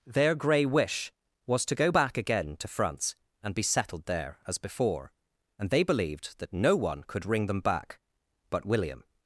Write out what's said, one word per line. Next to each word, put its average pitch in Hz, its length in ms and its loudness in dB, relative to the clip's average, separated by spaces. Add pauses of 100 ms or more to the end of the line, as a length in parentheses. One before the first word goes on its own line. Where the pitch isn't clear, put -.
Their 143 300 2
grey 147 300 4
wish 131 460 0 (340)
was 123 200 0
to 143 100 -2
go 160 160 4
back 151 280 2
again 95 400 0
to - 120 -10
France 80 460 -2 (280)
and 104 120 -6
be 110 80 -2
settled 90 440 -2
there 76 400 -4
as - 120 -6
before, 90 540 -2 (460)
and 95 120 -4
they 156 120 4
believed 95 560 -2
that - 140 -10
no 123 240 4
one 78 300 -2
could 92 200 -6
ring 107 200 0
them 98 140 -2
back - 380 -2 (520)
but 90 140 -2
William. 90 400 -2 (200)